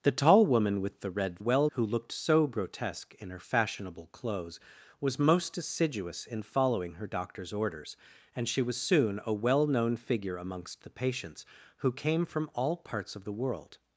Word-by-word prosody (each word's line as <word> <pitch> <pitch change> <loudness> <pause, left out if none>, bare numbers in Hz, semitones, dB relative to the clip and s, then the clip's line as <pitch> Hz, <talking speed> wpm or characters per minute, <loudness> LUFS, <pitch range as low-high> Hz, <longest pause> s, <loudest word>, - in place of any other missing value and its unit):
The 145 - +6
tall 165 - +8
woman 105 -5 +3
with 100 +1 -6
the 100 - -4
red 95 -2 -3
well, 130 +8 +3
who 120 -4 +1
looked 115 +2 -3
so 155 -1 +4
grotesque 110 -8 -6
in - - -11
her 90 0 -11
fashionable 95 -6 -2
clothes, 95 -9 -6 0.4
was 135 -1 -1
most 165 +3 +4
assiduous 120 - -2
in 115 -3 -6
following 110 -7 0
her 105 - -8
doctor's 90 -1 -7
orders, 105 -8 -4 0.4
and 120 -2 -3
she 130 +3 +2
was 125 0 -2
soon 120 - +3
a 110 - 0
well 125 +8 +3
known 120 -4 +1
figure 100 -6 -3
amongst 90 0 -9
the - - -14
patients, 125 - -4 0.3
who 130 - +1
came 155 +6 0
from 155 -2 -4
all 140 +8 0
parts 105 - -7
of 105 -2 -13
the 105 - -5
world. 125 +4 -5
115 Hz, 180 wpm, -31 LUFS, 100-135 Hz, 0.4 s, tall